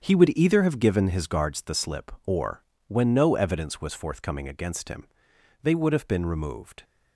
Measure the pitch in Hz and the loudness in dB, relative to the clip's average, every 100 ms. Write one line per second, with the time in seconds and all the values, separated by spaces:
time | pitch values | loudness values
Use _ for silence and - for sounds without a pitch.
0 | - 190 170 - 175 208 180 131 110 98 | 2 6 6 6 4 4 2 2 2 4
1 | 95 92 80 82 76 71 - 80 - 71 | 2 0 -2 -2 -2 -4 -6 -6 -4 -8
2 | - - - 90 55 - _ _ _ 107 | -12 -12 -4 -4 -4 -8 _ _ _ 0
3 | 120 123 160 127 190 85 78 - 78 - | 2 4 4 2 0 -2 -6 -8 -10 -8
4 | 80 71 - 71 67 69 90 85 - 60 | -10 -8 -8 -8 -10 -8 -8 -8 -10 -14
5 | - _ _ _ _ _ 147 165 156 151 | -14 _ _ _ _ _ -2 0 0 0
6 | - 92 85 80 76 57 - - _ _ | -2 -2 -2 -4 -6 -8 -16 -20 _ _
7 | _ | _